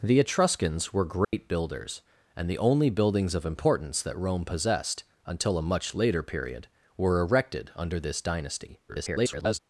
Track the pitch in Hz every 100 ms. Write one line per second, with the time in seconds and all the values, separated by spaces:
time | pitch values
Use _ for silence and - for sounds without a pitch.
0 | 107 131 139 - 185 - 87 82 - 98
1 | 85 87 98 104 - 85 82 65 - -
2 | _ _ _ - 87 90 117 143 147 101
3 | 104 101 92 87 80 80 156 120 76 -
4 | - 85 92 92 85 85 113 90 - -
5 | - _ - 87 110 87 80 90 - 90
6 | 117 85 73 78 64 60 - _ _ -
7 | 92 87 87 127 - 69 - - 85 85
8 | 76 - - 85 71 - - - _ -
9 | 82 82 123 508 - -